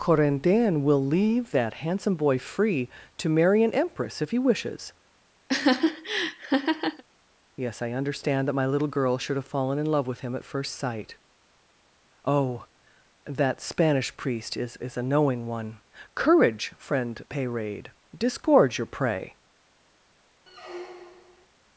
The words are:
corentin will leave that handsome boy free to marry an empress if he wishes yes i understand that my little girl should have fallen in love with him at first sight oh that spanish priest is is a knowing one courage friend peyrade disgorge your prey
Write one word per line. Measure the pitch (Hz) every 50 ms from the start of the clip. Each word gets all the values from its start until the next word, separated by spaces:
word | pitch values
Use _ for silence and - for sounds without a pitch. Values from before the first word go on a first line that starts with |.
corentin | - 180 165 151 151 147 143 135 139 175 190 226 240 214 165 147
will | 139 147 147 139 135
leave | 139 151 180 208 220 226 247 240 -
that | - 135 117 110 -
handsome | - 143 160 185 202 - 208 190
boy | 147 151 143 131 127
free | - - - - 208 226 185 135 123 - - - - - _ -
to | - 160
marry | 156 160 165 180 202 220
an | 226 226
empress | - 262 339 349 - - 196 208 - -
if | 151 -
he | 233 247
wishes | 254 269 214 - - - - - - - _ _ _ _ _ _ _ _ _ _ _ _ 262 - - 277 254 - - 311 - - - 415 427 392 359 320 - - - - 277 269 277 320 320 320 - 311 - - - _ _ _ _ _ _ _ _ _ _
yes | - 127 120 110 - 120
i | 117
understand | 120 131 139 139 143 - - 151 135 135 135
that | 135 135 135
my | 131
little | 135 139 147 151
girl | 147 - 143 135 127 127
should | 131 - - 143
have | 139 131
fallen | - - 139 131 131 139
in | 147 151
love | 156 156 147 127
with | 127 120 -
him | - 123 123
at | - -
first | - - 139 139 - -
sight | - - 127 113 110 95 - - _ _ _ _ _ _ _ _ _ _ _ _ _ _ _ _ _ _ _ _ _ -
oh | 131 143 143 135 127 123 117 - _ _ _ _ _ _ _ _ _ _ _ _
that | - 139 127 143 131 - -
spanish | - - - - 165 156 147 135 123 - -
priest | - - 139 123 113 - - -
is | 123 123 113 -
is | - - 127 - 123
a | 120
knowing | 131 143 151 151 139 127 120 117
one | 117 117 113 110 110 113 - _ _ _ - - - _
courage | - - 294 339 339 220 123 113 107 - - -
friend | _ - - 147 135 123 120 113 - - _
peyrade | - 143 131 123 120 117 107 107 104 98 - - _ _ _ _ -
disgorge | 160 226 254 - - - 320 302 254 160 127 -
your | - 117
prey | - - - 139 120 104 95 - - - _ _ _ _ _ _ _ _ _ _ _ _ _ _ _ _ _ _ _ _ _ _ 762 740 740 698 - 349 349 359 359 359 359 - - - - - - - _ _ _ _ _ _ _ _